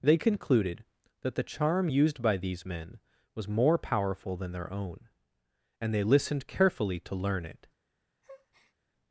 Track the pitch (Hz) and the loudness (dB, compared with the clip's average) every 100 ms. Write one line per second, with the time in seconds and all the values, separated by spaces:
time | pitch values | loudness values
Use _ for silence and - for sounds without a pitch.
0 | 135 160 - 107 - 123 95 87 - _ | 4 4 4 0 2 4 4 -4 -14 _
1 | _ _ 131 127 123 - 151 180 180 135 | _ _ -6 -4 -8 -2 0 0 0 2
2 | 156 147 113 98 92 90 92 85 85 - | 2 2 0 0 -2 -4 -6 -8 -8 -16
3 | _ _ _ - 98 104 131 165 - 113 | _ _ _ -10 -4 2 2 2 0 -2
4 | 98 92 101 92 92 90 87 101 98 - | 0 -4 -6 -6 -6 -6 -6 -6 -8 -10
5 | - _ _ _ _ _ _ _ 113 107 | -18 _ _ _ _ _ _ _ -2 0
6 | 101 139 - 147 - - 190 - 101 90 | 4 4 2 -6 -8 2 2 2 -4 -4
7 | - 95 98 95 87 - _ _ _ _ | -6 -4 -2 -2 -6 -14 _ _ _ _
8 | _ _ _ 539 _ _ _ _ _ _ | _ _ _ -20 _ _ _ _ _ _
9 | _ | _